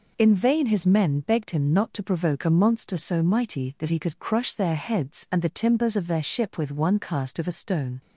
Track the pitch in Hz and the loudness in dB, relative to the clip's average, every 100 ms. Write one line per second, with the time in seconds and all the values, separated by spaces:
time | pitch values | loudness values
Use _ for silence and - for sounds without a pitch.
0 | _ - 220 196 240 311 254 208 180 202 | _ 2 4 4 4 2 2 2 4 4
1 | 175 143 147 226 - 156 143 170 226 - | 4 0 0 -2 0 0 2 2 0 -6
2 | - 175 170 143 165 165 214 226 - 170 | -4 0 0 0 2 4 4 2 -4 -4
3 | - 170 165 220 240 139 131 - 156 165 | -2 0 2 0 -2 -4 -6 -4 -4 -2
4 | 170 - - 220 247 - 180 156 185 220 | -2 -6 -2 -2 -2 -2 -2 -2 -2 -2
5 | 139 - - 180 160 - 233 233 233 208 | -2 -8 -4 -2 -2 -2 0 2 0 -2
6 | 170 160 151 - 214 - 143 143 160 208 | -2 -2 -2 -4 -4 -4 -4 0 0 0
7 | - 151 131 - 160 - - 175 127 127 | 0 -4 -4 -4 -4 -4 -2 -2 -2 -6
8 | _ | _